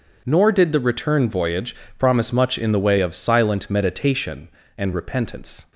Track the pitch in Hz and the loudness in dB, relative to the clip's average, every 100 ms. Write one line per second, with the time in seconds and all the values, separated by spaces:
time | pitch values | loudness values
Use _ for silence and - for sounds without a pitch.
0 | _ _ - 160 214 190 170 147 123 120 | _ _ -2 2 4 4 2 2 0 -2
1 | - 151 117 92 85 87 120 - - - | 0 2 2 0 0 -2 -6 -14 -20 0
2 | 127 123 117 123 127 - 113 104 101 101 | 2 2 0 0 0 0 0 2 2 2
3 | 90 82 - 117 107 101 - 101 95 - | 2 -2 2 2 2 0 -2 -2 -2 -2
4 | 143 131 - 69 78 _ _ - 98 87 | -2 -2 -6 -10 -16 _ _ -6 -4 -4
5 | - 131 117 65 - - - | -4 -6 -6 -8 -10 -12 -14